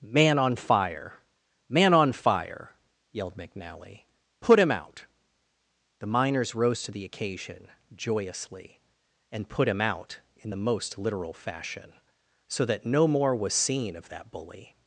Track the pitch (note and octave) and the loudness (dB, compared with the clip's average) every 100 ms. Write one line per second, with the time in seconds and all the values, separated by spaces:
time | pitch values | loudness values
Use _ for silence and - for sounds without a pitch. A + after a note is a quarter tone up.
0 | G#2+ B2+ D#3 D3 C3 A#2+ - A2 F#2 D#2 | 0 4 4 4 2 0 4 4 4 -6
1 | E2+ - _ _ _ _ _ C#3 C#3 E3 | -14 -18 _ _ _ _ _ 4 6 8
2 | C#3+ A#2 - F#2+ E2+ - - _ _ _ | 6 4 2 2 -2 -12 -16 _ _ _
3 | _ G#2+ F#2 F2+ E2+ G2 E2+ E2 F#2+ F#2+ | _ -8 -8 -8 -14 -14 -14 -14 -18 -20
4 | _ _ _ _ - A3 F3 G2 D2 - | _ _ _ _ 6 8 8 0 -6 -20
5 | - _ _ _ _ _ _ _ _ _ | -20 _ _ _ _ _ _ _ _ _
6 | G#2 A#2+ C3+ C3+ A#2 A2+ A#2+ A#2+ - G#2+ | -2 0 2 0 -2 0 0 0 -6 -10
7 | F#2+ - G#2 F2+ - F2+ - _ _ A2 | -12 -8 -8 -6 -12 -14 -18 _ _ -10
8 | A#2 G#2+ F#2+ - - F#2+ - _ _ _ | -2 -2 -4 -10 -14 -16 -18 _ _ _
9 | _ _ _ A2 G2+ - B2 G2 A2 E2+ | _ _ _ -10 -6 0 0 2 -2 -2
10 | - - _ _ A2 G2 A2 G#2+ - - | -10 -18 _ _ -10 -4 -2 -2 -6 -6
11 | G#2 G2+ E2+ - - E2 - G2+ - _ | -4 -4 -8 -10 -12 -10 -12 -14 -16 _
12 | _ _ _ _ _ - B2 G#2 A#2 C#3+ | _ _ _ _ _ -4 -2 -2 0 4
13 | D#3+ C#3+ C#3 A#2+ G2 - - C3+ A2 E2+ | 4 4 2 0 0 0 -2 -2 -4 -10
14 | - E2 - F2 E2 F#2+ A2 _ | -14 -16 -14 -14 -14 -18 -20 _